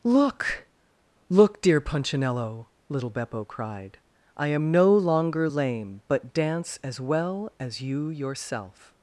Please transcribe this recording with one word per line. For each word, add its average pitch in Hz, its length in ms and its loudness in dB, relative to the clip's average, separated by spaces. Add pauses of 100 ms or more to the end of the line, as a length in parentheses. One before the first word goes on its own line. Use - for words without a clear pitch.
"Look, 262 640 2 (600)
look, 202 320 6
dear 160 180 4
Punchinello!" 123 880 -4 (200)
little 123 220 -4
Beppo 113 340 -6
cried. 101 540 -10 (360)
"I 147 120 -2
am 151 240 0
no 180 240 6
longer 160 520 2
lame 120 640 -4
but 123 260 -2
dance 165 520 -2
as 131 160 -8
well 175 580 -4
as 123 220 -8
you 139 280 -4
yourself." 135 920 -10